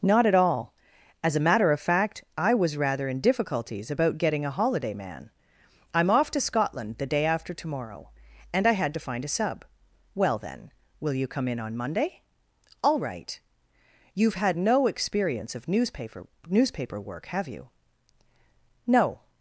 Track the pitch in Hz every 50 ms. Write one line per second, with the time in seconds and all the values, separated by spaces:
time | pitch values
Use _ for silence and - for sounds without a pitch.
0 | - 185 208 233 240 220 185 185 185 180 143 120 120 - _ _ _ _ _ _
1 | _ _ _ _ - 165 143 151 147 165 185 226 214 160 147 147 - - 175 180
2 | 208 208 _ - _ _ _ - 165 202 247 226 185 160 151 147 147 135 135 135
3 | 139 135 131 131 131 233 262 - 208 - 151 120 113 - 113 101 107 - 147 143
4 | 165 165 156 156 170 156 151 147 147 143 127 160 214 262 247 151 127 110 101 101
5 | 98 92 82 65 - 113 _ _ _ _ _ _ _ _ _ _ _ _ - 165
6 | 175 185 208 262 302 - - 285 - - - 220 208 - - 131 113 107 117 -
7 | 135 135 151 147 151 160 165 160 - - 170 - - 160 147 135 120 110 104 73
8 | - - - - - - - - - - - 185 196 226 226 190 180 151 151 160
9 | - 139 123 120 135 147 - - 220 175 104 - - _ _ _ _ _ _ _
10 | _ _ _ 190 196 156 117 - - 80 65 58 - - _ _ _ _ _ _
11 | 151 151 135 131 135 127 - 143 127 123 120 117 113 110 113 120 120 131 160 208
12 | 277 359 - _ _ _ _ _ _ _ _ _ _ _ - _ - 269 311 262
13 | 156 117 92 85 - - - - _ _ _ _ _ _ _ _ _ _ _ _
14 | _ _ _ 180 220 226 196 175 208 196 165 165 185 208 240 277 277 220 - -
15 | - - - 208 202 170 127 107 - - - 120 - - 180 226 247 - - -
16 | 123 110 - 92 - _ _ _ - 165 180 214 269 - - - 131 - - 104
17 | 98 107 90 87 - - - 190 190 143 104 65 65 127 _ _ _ _ _ _
18 | _ _ _ _ _ _ _ _ _ _ _ _ _ _ _ _ _ 240 247 247
19 | 185 123 - - _ _ _ _